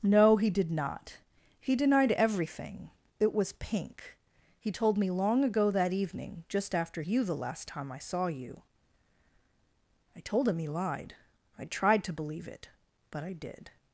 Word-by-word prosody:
"No, 210 Hz, +2 st, +8 dB
he 220 Hz, +1 st, +2 dB
did 190 Hz, -3 st, 0 dB
not. 150 Hz, -4 st, -5 dB, 0.4 s
He 265 Hz, -, +1 dB
denied 275 Hz, -2 st, +5 dB
everything. 205 Hz, -8 st, -1 dB, 0.3 s
It 215 Hz, 0 st, +3 dB
was 205 Hz, -3 st, 0 dB
Pink. -, -, -7 dB, 0.4 s
He 215 Hz, -, -4 dB
told 215 Hz, +2 st, +1 dB
me 200 Hz, -2 st, +2 dB
long 205 Hz, +8 st, +2 dB
ago 215 Hz, -5 st, +3 dB
that 185 Hz, -2 st, +1 dB
evening, 190 Hz, -1 st, -5 dB
just 200 Hz, 0 st, -3 dB
after 165 Hz, -1 st, -2 dB
you 220 Hz, +11 st, 0 dB
the 170 Hz, -7 st, -2 dB
last 165 Hz, -, -7 dB
time 140 Hz, -3 st, -8 dB
I 130 Hz, -, -10 dB
saw 180 Hz, +5 st, -3 dB
you. 130 Hz, -7 st, -8 dB, 1.5 s
I -, -, -16 dB
told 240 Hz, +4 st, 0 dB
him 185 Hz, -7 st, +2 dB
he 160 Hz, -2 st, -4 dB
lied. 175 Hz, +5 st, -5 dB, 0.4 s
I -, -, -10 dB
tried 210 Hz, +1 st, +3 dB
to 180 Hz, -, -5 dB
believe 155 Hz, 0 st, -8 dB
it, -, -, -15 dB, 0.4 s
but 150 Hz, 0 st, -7 dB
I 190 Hz, +2 st, -8 dB
did. 160 Hz, -4 st, -14 dB
195 Hz, 170 wpm, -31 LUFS, 165-215 Hz, 1.5 s, No